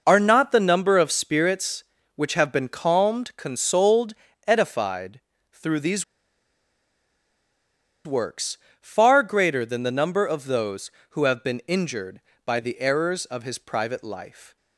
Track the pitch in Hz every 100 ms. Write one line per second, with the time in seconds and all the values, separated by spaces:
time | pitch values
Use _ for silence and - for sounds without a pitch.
0 | - 196 208 240 269 240 185 175 190 190
1 | 151 - - 151 170 190 - - _ _
2 | _ - 147 175 147 135 127 - 170 175
3 | 208 240 247 - 147 123 - 180 202 226
4 | 233 214 _ _ - 226 190 - 101 92
5 | 95 127 _ _ _ _ 160 156 151 202
6 | - _ _ _ _ _ _ _ _ _
7 | _ _ _ _ _ _ _ _ _ _
8 | 156 131 98 - - - _ _ - -
9 | 233 277 208 208 180 135 117 120 123 131
10 | 160 185 202 156 135 127 107 98 - _
11 | _ - 139 120 135 123 - 185 165 120
12 | - 104 _ _ - 120 120 117 131 143
13 | 165 180 - 123 123 117 - 113 113 127
14 | 110 95 - - - _ _